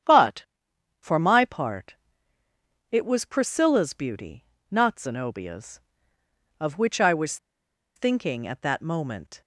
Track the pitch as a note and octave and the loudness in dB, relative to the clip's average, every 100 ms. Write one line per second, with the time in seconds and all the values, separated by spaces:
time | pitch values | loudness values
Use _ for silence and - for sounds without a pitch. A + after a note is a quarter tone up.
0 | - D4+ A#2 - - _ _ _ _ _ | 8 8 8 0 -20 _ _ _ _ _
1 | - D#3+ E3+ A#3 B3+ - B2+ G2 - _ | -2 0 4 4 4 -4 -6 -6 -12 _
2 | _ _ _ _ _ _ _ _ _ A#3 | _ _ _ _ _ _ _ _ _ -4
3 | A3 B3 - - - - D#4+ C4+ D#3 - | 0 -4 -2 -4 -2 2 2 4 0 -6
4 | C3+ G2+ F2 - _ _ _ G#3 A#3 - | -8 -8 -14 -18 _ _ _ 0 0 -2
5 | C3 A#2+ B2 A2 F2 F2 - - _ _ | -8 -6 -8 -8 -10 -12 -14 -20 _ _
6 | _ _ _ _ _ _ D#3 D#3+ A3+ - | _ _ _ _ _ _ -8 -2 -4 2
7 | F#3+ D#3+ D#3 - _ _ _ _ _ _ | 2 2 -4 -8 _ _ _ _ _ _
8 | B3 B3 E3 A#2+ A2 B2+ D3 C3+ D#3+ E3 | -2 -2 -4 -6 -8 -6 -4 -4 -4 -4
9 | C#3 G2+ D2+ - | -4 -8 -12 -20